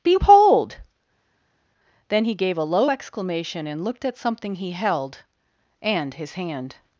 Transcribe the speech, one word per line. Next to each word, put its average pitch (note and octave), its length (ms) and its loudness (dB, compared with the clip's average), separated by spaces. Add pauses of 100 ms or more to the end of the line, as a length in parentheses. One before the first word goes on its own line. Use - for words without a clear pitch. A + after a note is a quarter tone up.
Behold!" F#4+ 720 6 (1300)
Then G#3+ 160 0
he A3+ 100 -2
gave F#3 220 -2
a D#3+ 60 -2
low F#3 280 2
exclamation F3+ 800 -6
and D3+ 180 -6
looked A#3+ 200 -8
at B3+ 120 -6
something G#3+ 380 -6
he F3+ 180 -8
held F3 500 -4 (600)
and E3 320 -4
his D#3 200 -12
hand. D3 420 -8 (240)